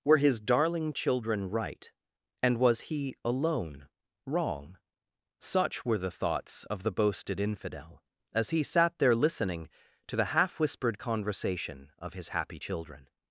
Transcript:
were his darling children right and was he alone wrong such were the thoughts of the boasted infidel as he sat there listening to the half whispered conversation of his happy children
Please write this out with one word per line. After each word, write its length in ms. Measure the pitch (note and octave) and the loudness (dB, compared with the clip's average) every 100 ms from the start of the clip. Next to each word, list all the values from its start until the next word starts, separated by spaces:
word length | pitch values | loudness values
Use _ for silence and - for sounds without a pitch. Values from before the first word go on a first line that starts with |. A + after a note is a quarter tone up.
were 140 | C#3+ D3+ | 6 6
his 220 | C#3+ A#2 | 6 2
darling 540 | G#2+ B2+ E3 E3+ D#3 | 2 2 2 0 -4
children 560 | D3 C#3+ B2+ A2 G#2+ F#2+ | -2 0 0 0 -2 0
right 420 | A2 F2+ - - _ _ _ _ _ | -2 -4 -8 -16 _ _ _ _ _
and 160 | B2+ A#2 | 2 6
was 240 | B2 A#2 | 4 4
he 340 | - D3+ C#3 - | -2 -4 -6 -4
alone 640 | A#2 B2+ D#3+ D3 E2+ C#2+ C#2+ _ _ _ | -2 0 0 0 -4 -8 -16 _ _ _
wrong 520 | - D#3+ C#3+ C#2+ D2 F#2+ _ _ _ _ _ _ | -4 -2 -2 -4 -8 -20 _ _ _ _ _ _
such 460 | - F#3 - - | -2 0 0 -2
were 120 | B2 G#2+ | 0 0
the 140 | F2+ | 0
thoughts 520 | - F2+ D#2 - - | -2 0 0 -4 -8
of 180 | - G2+ | -6 -2
the 80 | G2 | -2
boasted 480 | F#2 G#2 G2 - F2+ | 2 2 0 -4 -2
infidel 640 | G#2 G#2 F#2 D2 D#2+ D#2 _ _ _ | -2 -4 -8 -10 -14 -20 _ _ _
as 160 | A2 A2+ | -2 0
he 140 | E3 | 0
sat 340 | C#3+ E3+ E3+ _ | 2 2 2 _
there 180 | C3 | 4
listening 540 | A#2 D3+ - G2 E2+ D#2+ _ _ _ - | 4 2 2 -2 -2 -8 _ _ _ -6
to 80 | |
the 100 | G#2+ | -2
half 340 | G#2+ D#3 F3+ - | 0 2 0 0
whispered 400 | D#3 - B2 G#2 | -2 0 -2 -2
conversation 920 | B2 A2 G#2 G2 G#2+ F2+ - C#2 C#2+ _ | -4 -2 -2 -2 -2 -2 -6 -12 -18 _
of 160 | E2+ | -10
his 160 | F#2 E2+ | -8 -4
happy 300 | E2+ D#2 D#2 | -4 -4 -10
children 520 | - F2 D#2+ C#2+ C#2 _ _ | -6 -6 -8 -16 -20 _ _